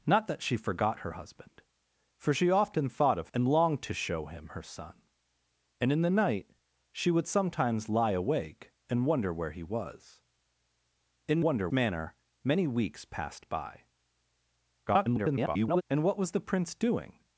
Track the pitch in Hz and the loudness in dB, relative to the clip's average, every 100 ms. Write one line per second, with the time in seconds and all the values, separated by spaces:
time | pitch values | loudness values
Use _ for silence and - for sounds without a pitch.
0 | - 208 214 147 - 120 - 92 107 - | 4 2 2 -6 -4 -2 -2 0 -2 -2
1 | 85 85 76 - - - _ _ _ _ | -8 -10 -14 -18 -20 -20 _ _ _ _
2 | _ _ - 139 175 190 208 165 135 - | _ _ -2 2 4 4 2 0 -2 2
3 | 143 98 - 123 123 156 170 147 - 110 | 2 4 0 0 4 4 4 0 -4 -6
4 | - 82 76 82 78 82 - - 78 - | -2 -4 -4 -10 -10 -12 -12 -14 -14 -16
5 | _ _ _ _ _ _ _ _ 123 151 | _ _ _ _ _ _ _ _ 2 4
6 | 170 196 190 101 - _ _ _ _ - | 2 2 2 0 -6 _ _ _ _ -2
7 | 175 170 170 202 190 - 123 113 110 110 | 2 2 2 0 0 0 0 0 0 0
8 | 113 92 98 151 78 - - _ _ 120 | 2 0 0 -2 -4 -12 -20 _ _ 0
9 | 131 151 98 82 80 82 82 113 82 - | 2 0 0 -2 -6 -6 -6 -6 -6 -12
10 | - - _ _ _ _ _ _ _ _ | -20 -20 _ _ _ _ _ _ _ _
11 | _ _ - 156 160 127 90 131 117 85 | _ _ -2 2 2 2 0 0 0 -2
12 | 80 _ _ _ 127 170 165 120 101 - | -8 _ _ _ -2 0 0 0 -2 -6
13 | - - 76 - - 80 - - _ _ | -12 -8 -8 -10 -8 -8 -8 -16 _ _
14 | _ _ _ _ _ _ _ _ - 101 | _ _ _ _ _ _ _ _ 0 2
15 | 101 120 101 139 - 80 110 175 - 143 | 2 0 0 0 -2 0 2 0 2 0
16 | 165 202 180 185 - 190 170 - 240 165 | 0 0 -2 -4 -2 -2 -2 -2 -2 -2
17 | 69 - _ | -6 -18 _